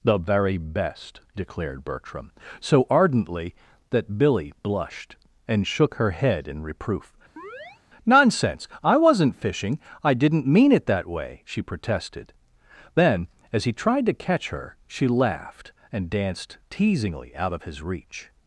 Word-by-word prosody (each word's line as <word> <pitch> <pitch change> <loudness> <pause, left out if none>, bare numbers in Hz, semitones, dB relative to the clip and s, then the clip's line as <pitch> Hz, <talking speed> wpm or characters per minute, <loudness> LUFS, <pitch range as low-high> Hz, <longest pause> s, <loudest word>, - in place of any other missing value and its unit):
"The 110 -4 +4
very 95 +1 +1
best," 80 -2 -7
declared 65 0 -8
Bertram - - -10 0.3
so 130 -4 +3
ardently 90 - +2 0.4
that 100 - -1
Billy 140 - +2
blushed, 100 -1 -6 0.3
and 105 -4 0
shook 150 +6 +2
her 110 -2 0
head 85 - -1
in 75 +2 -10
reproof. 75 -1 -7 0.9
"Nonsense! 250 -2 +5 0.2
I - - +6
wasn't 295 - +5
fishing. 110 - -4 0.3
I 145 -4 +4
didn't 150 +1 +2
mean 245 - +7
it 235 - +3
that 95 -4 0
way," 85 - -9
she - - -6
protested. - - -7 0.6
Then, 85 - +4 0.2
as 110 -3 -1
he 120 - 0
tried 240 - +1
to 200 - +2
catch 180 -4 -3
her, - - -11
she 135 - -1
laughed 120 -1 -2 0.2
and 90 -4 -5
danced 100 -3 -5
teasingly 165 - -1
out 90 +4 -3
of 85 - -8
his 75 -3 -13
reach. 90 +1 -10
110 Hz, 145 wpm, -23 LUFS, -, 0.9 s, mean